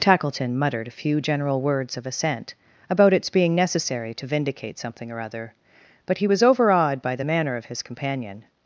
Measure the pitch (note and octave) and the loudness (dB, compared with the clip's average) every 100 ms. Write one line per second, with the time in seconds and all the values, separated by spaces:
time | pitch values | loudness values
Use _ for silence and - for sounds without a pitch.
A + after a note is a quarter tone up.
0 | - F#3 D3 - B2+ B2 C#3+ A#2+ A#2 - | 4 2 0 -4 -4 -2 -2 -2 -10 -6
1 | D3+ D3 C#3 D3 C#3+ C3+ C#3 C3+ B2+ - | -2 -2 0 -2 0 0 0 -2 -4 -8
2 | B2+ - D#3 A#2+ - - _ _ _ F#3 | -8 -4 -4 -4 -10 -20 _ _ _ 6
3 | G3+ F#3 - F#3+ E3+ E3+ F3+ E3 - B2 | 6 6 2 2 4 4 2 0 -4 -6
4 | A2+ A#2 B2+ D3+ C#3+ - A2+ - A#2+ - | -6 -8 -4 -2 -2 -4 -12 -10 -12 -10
5 | A#2 A#2 A2+ A2+ A2+ _ _ _ _ _ | -10 -8 -8 -8 -12 _ _ _ _ _
6 | - F#3 G3+ G3 A#3+ B3+ A3+ F#3 D3+ C3+ | -4 0 2 4 6 6 4 6 4 0
7 | B2+ B2+ C#3 E3 D3 B2 - B2 - A#2+ | -4 -2 0 0 0 -4 -6 -12 -10 -6
8 | C#3 C3+ A2 G2+ - _ | -4 -4 -8 -12 -18 _